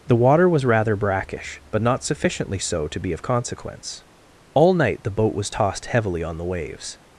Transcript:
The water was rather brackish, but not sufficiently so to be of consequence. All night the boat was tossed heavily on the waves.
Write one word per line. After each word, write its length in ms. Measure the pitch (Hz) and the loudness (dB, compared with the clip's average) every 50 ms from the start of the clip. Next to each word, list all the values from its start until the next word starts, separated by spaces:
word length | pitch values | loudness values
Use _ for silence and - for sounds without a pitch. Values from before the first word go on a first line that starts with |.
| _ | _
The 80 | - 123 | 2 4
water 320 | 117 120 127 143 165 180 | 4 6 6 6 6 6
was 180 | 180 170 147 131 | 4 4 2 4
rather 300 | 123 113 110 107 113 107 | 4 4 4 4 2 0
brackish, 680 | 98 104 101 95 95 98 - - - - - - - - - | 0 0 0 0 -2 -2 -6 -10 -10 -10 -12 -16 -16 -12 -4
but 120 | - 110 | -2 0
not 220 | 113 120 131 131 - | 2 2 0 0 -2
sufficiently 560 | - 151 - - 180 - - - - 98 92 | -4 -4 0 -2 -2 -2 -2 -6 -4 -4 -4
so 280 | - - 87 85 73 | -4 -4 -2 -2 -4
to 120 | 76 - - | -4 -6 -6
be 120 | - 92 | -4 -4
of 100 | 80 73 | -4 -4
consequence. 840 | - - 127 120 120 - - - - - - - - - - - - _ - _ _ - - _ - _ - | -2 -2 -2 -2 -2 -4 -10 -10 -10 -12 -12 -12 -14 -14 -14 -14 -18 _ -20 _ _ -20 -20 _ -20 _ 2
All 200 | 139 156 180 190 | 4 4 6 6
night 300 | 170 143 107 80 - - | 4 2 2 0 -2 -4
the 80 | 110 | -4
boat 240 | 95 110 110 110 - | 0 2 0 2 2
was 160 | 101 101 - | -2 -6 -6
tossed 380 | - - 110 98 92 - - | -2 0 0 0 0 -6 -8
heavily 360 | - - 120 107 98 87 82 82 | -2 -2 0 0 0 -4 -4 -4
on 140 | 80 85 | -6 -6
the 80 | 80 85 | -6 -6
waves. 540 | 90 92 87 76 - - - - - - _ _ _ _ | -4 -4 -4 -6 -8 -10 -12 -14 -14 -16 _ _ _ _